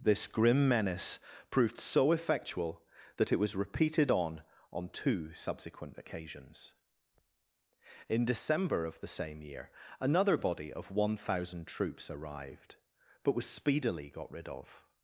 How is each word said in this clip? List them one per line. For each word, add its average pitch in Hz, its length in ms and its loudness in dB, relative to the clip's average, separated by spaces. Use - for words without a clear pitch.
This 104 220 4
grim 123 420 4
menace 101 520 2
proved 117 280 2
so 139 320 4
effectual 120 720 -2
that - 160 4
it 92 60 4
was 101 180 2
repeated 139 560 2
on 80 320 0
on 87 180 -6
two 85 440 -2
subsequent - 640 -6
occasions. 78 760 -12
In 117 160 2
December 117 640 2
of 82 120 -8
the - 80 -8
same 78 340 -4
year 71 300 -12
another 170 360 4
body 85 360 -2
of - 180 -10
one 104 260 2
thousand 90 520 -4
troops - 420 -4
arrived, 73 640 -10
but 131 140 2
was 120 120 2
speedily 107 640 0
got 76 220 -10
rid 82 160 -10
of. - 360 -12